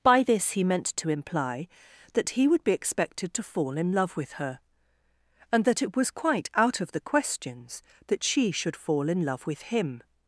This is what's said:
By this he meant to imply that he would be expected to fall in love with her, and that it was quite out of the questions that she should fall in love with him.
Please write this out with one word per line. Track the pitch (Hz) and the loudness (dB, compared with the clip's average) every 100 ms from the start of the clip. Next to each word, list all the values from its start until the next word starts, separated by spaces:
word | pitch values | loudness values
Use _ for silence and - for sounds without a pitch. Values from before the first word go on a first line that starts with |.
By | 262 254 | 8 6
this | 254 220 - | 6 2 2
he | 196 | 0
meant | 185 180 - - | 2 2 -2 -4
to | 160 | -2
imply | 151 - 165 127 123 165 - - - - | -2 -2 -4 -2 -6 -10 -16 -20 -20 -4
that | - 214 | -2 -2
he | 240 277 | 2 4
would | 330 | 4
be | - | 2
expected | 185 - - 165 - 180 | 0 -2 -2 -4 -4 -6
to | - | -6
fall | - - 135 143 | -4 -4 -2 0
in | 175 | 0
love | 196 185 - | 0 0 -4
with | 135 | -8
her, | - 139 127 _ _ _ _ _ _ _ _ _ | -6 -8 -8 _ _ _ _ _ _ _ _ _
and | 226 | 2
that | 226 226 | 2 0
it | 233 254 | -2 0
was | 262 | -2
quite | - 320 233 - | 0 0 0 -2
out | - 233 - | 2 2 0
of | 175 | -6
the | 151 | -6
questions | - - - - 135 123 120 - _ _ - | 0 0 0 -8 -10 -12 -14 -16 _ _ -6
that | 208 | -4
she | - - 226 | 0 0 0
should | - 170 - | 0 -6 -6
fall | - 147 147 | -2 0 0
in | 180 | 0
love | 147 127 - | -2 -4 -6
with | 147 | -8
him. | - 233 160 120 _ _ | -4 -2 -2 -8 _ _